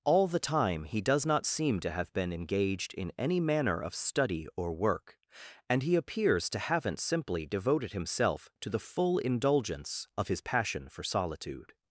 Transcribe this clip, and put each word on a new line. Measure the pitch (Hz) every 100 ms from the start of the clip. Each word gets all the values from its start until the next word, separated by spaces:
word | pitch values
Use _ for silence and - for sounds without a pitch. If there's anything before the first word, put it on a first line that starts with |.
All | - 180 190
the | 165
time | - 151 107 82
he | 78 110
does | 98 143 151
not | 151
seem | - - 156 98
to | 85
have | 82 92
been | 98 90
engaged | 85 85 98 98 95 -
in | - 90 -
any | 135 180
manner | 156 151 127 85
of | 85
study | - - - 127 82 78
or | - 87
work, | 82 104 85 - _ _ - - - _
and | 127
he | 143
appears | 175 - 220 208 90 -
to | 101
haven't | - 160 101 -
simply | - 165 143 87
devoted | 76 101 104 156 110
himself | 98 85 - 113 73 - _
to | 107
the | 104
full | - - 180 180
indulgence | 127 123 139 143 110 73 73 - - -
of | 101
his | 90
passion | - 123 107 76 67
for | -
solitude. | - 104 87 76 - 67 - _ _